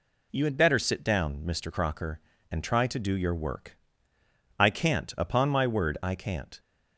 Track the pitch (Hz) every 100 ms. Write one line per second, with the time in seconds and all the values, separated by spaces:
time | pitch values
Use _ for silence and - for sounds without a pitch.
0 | _ _ _ 180 147 139 165 127 - -
1 | - 101 76 71 80 82 - - 80 -
2 | 82 78 _ _ _ 82 - 120 123 135
3 | 98 95 87 87 78 - - _ _ _
4 | _ _ _ _ _ - 202 - 165 104
5 | - - - 123 139 139 127 107 80 76
6 | 92 92 110 82 - - _ _ _